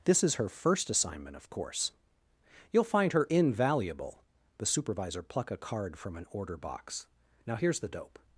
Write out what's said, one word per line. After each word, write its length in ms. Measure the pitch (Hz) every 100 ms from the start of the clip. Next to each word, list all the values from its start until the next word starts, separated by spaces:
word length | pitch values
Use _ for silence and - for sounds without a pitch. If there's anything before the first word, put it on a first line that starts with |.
This 180 | - 185
is 120 | 175
her 140 | - 104
first 400 | - 160 190 -
assignment, 460 | 110 87 76 71
of 140 | 71 -
course. 420 | - 71 - - _ _ _ _ _ _ - -
You'll 120 | 226
find 300 | 226 208 190
her 120 | 165
invaluable." 1000 | 143 165 160 110 131 147 92 73 71 - _ _ _ -
The 60 |
supervisor 580 | 107 - 143 101 92 87
pluck 280 | 85 135 120
a 60 | 98
card 400 | - 110 98 80
from 200 | 98 82
an 100 | 87
order 260 | 107 95 82
box. 500 | 76 65 - - - _ _ _ -
"Now 80 |
here's 240 | 113 170 160
the 100 | 101
dope. 300 | 87 - - _